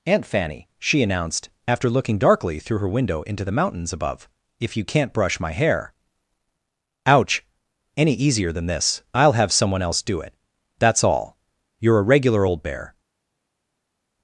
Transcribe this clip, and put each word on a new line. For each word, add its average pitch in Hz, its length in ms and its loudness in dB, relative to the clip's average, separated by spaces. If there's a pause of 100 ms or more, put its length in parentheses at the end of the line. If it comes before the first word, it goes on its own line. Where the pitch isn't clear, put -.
"Aunt 185 180 0
Fanny," 80 420 -4 (120)
she - 240 0
announced, 90 460 -2 (180)
after 123 200 0
looking 117 300 0
darkly 98 420 2
through 110 200 -4
her 98 100 -2
window 92 340 -2
into 101 220 -6
the 95 60 -4
mountains 101 420 -4
above, 76 340 -6 (320)
"if 117 160 -8
you 110 80 -4
can't 135 300 -2
brush 95 260 0
my 82 120 -6
hair 104 420 -2 (1120)
ouch! 131 400 4 (500)
any 151 180 2
easier 110 380 0
than 82 140 -4
this, - 380 -4 (100)
I'll 135 200 4
have 107 180 2
someone 95 320 0
else 87 180 -4
do 92 180 -4
it, - 140 -14 (460)
that's 113 240 2
all. 65 340 0 (420)
You're 113 200 4
a 101 40 2
regular 117 420 4
old 90 200 0
bear." 67 320 -10 (1300)